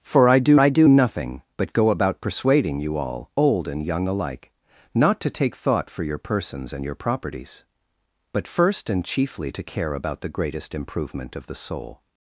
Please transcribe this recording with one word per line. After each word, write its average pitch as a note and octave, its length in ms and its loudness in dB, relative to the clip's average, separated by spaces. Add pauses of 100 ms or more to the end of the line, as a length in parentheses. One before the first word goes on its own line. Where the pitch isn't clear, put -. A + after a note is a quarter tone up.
For C3 240 6
I B2+ 120 6
do C#3+ 200 6
I C#3+ 120 6
do D#3+ 180 6
nothing G2 560 4 (140)
but - 160 -2
go A2 160 4
about F#2+ 320 0
persuading A2 580 0
you D2+ 180 -4
all, B1+ 400 -6
old A#2+ 300 2
and D2+ 180 -4
young E2+ 220 -2
alike, F2+ 440 -6 (440)
not C3+ 260 2
to D3 100 -2
take - 240 -2
thought A2+ 360 -2
for F#2+ 120 -8
your D2+ 160 -4
persons C#2+ 540 -6
and C#2 120 -6
your C#2+ 100 -6
properties, D2+ 720 -8 (680)
but G2+ 140 -2
first - 420 0
and F#2 160 -2
chiefly F2 460 -4
to F2 120 -10
care D#2+ 320 -4
about C#2+ 260 -6
the E2+ 80 -8
greatest D2+ 460 -6
improvement C#2+ 640 -6
of C#2+ 100 -12
the C#2 80 -10
soul. A1+ 460 -10 (200)